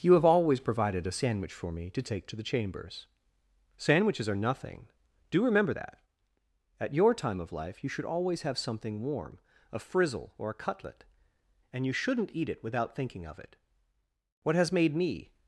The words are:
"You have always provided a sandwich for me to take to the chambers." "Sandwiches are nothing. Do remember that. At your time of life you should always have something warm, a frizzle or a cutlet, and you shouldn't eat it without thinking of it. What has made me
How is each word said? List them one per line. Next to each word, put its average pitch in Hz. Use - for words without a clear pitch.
"You 175
have 165
always 165
provided 104
a 92
sandwich 101
for 87
me 85
to 131
take 104
to -
the 110
chambers." -
"Sandwiches 165
are 104
nothing. -
Do 196
remember 202
that. -
At 127
your 208
time 104
of 82
life 85
you 135
should -
always 175
have 135
something 110
warm, 117
a -
frizzle 135
or 110
a -
cutlet, -
and 127
you 131
shouldn't 240
eat 151
it -
without 117
thinking 110
of 78
it. -
What 160
has 175
made 165
me 156